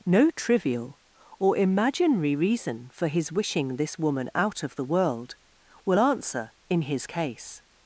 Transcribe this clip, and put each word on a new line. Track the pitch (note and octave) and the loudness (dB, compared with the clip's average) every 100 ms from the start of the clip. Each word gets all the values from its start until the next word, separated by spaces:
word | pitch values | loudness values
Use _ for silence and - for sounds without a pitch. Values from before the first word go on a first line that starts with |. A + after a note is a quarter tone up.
No | - F#3 D#4 | 4 4 4
trivial | - - A#3+ C#3+ A#2+ B2 - _ _ - - | 2 0 2 2 -4 -6 -16 _ _ -20 0
or | F#3+ - | 0 4
imaginary | F#3+ F#3+ A#3+ - F4 A3+ D3 C#3+ | 2 4 0 2 2 4 2 2
reason | F#3 A#3 - A2+ B2 | 2 0 -2 -8 -12
for | - E3 | -4 -2
his | D#3+ D#3 | -2 -2
wishing | E3 G#3+ E3+ C3+ C3 | -4 -2 -2 -4 -2
this | D3+ - | -4 -2
woman | D#3 C3+ B2 | -2 0 -2
out | - G3+ - | -2 -2 -2
of | C#3+ - | -8 -6
the | |
world | C3 F3 F3 A#2 B2 - _ _ _ - | -2 0 0 -2 -10 -18 _ _ _ -10
will | - F#3 | 0 2
answer | C4 B3+ - B2+ A2 _ _ | 2 0 -4 -6 -8 _ _
in | E3+ | -2
his | C#3 C3+ - | 0 -4 -4
case. | E3+ D3+ A2+ - - _ _ | -4 -6 -6 -12 -14 _ _